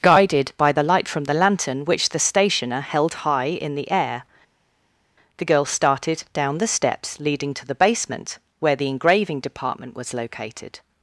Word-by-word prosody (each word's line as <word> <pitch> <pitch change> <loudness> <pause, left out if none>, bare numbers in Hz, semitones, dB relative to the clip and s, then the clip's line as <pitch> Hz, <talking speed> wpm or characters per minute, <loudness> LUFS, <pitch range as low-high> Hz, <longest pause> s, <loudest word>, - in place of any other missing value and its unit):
Guided 175 -7 +6
by 150 -1 +5
the 150 - +1
light 180 +5 +2
from 155 -3 -4
the 145 - -1
lantern 155 -6 +1
which 175 - +2
the 165 - -4
stationer 150 -8 +2
held 150 +3 0
high 140 -4 -1
in 150 -2 -4
the 145 - -6
air, - - -1 1.1
the 180 - -5
girl 145 -4 +3
started 160 +5 0
down 145 +1 -1
the 225 - 0
steps 220 - -1
leading 145 -1 -3
to - - -11
the 140 - -5
basement 205 +5 0 0.2
where 150 -3 +2
the 140 0 -3
engraving 165 +3 +2
department 130 -1 -7
was 125 0 -9
located. 115 -2 -10
145 Hz, 170 wpm, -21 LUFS, 135-170 Hz, 1.1 s, Guided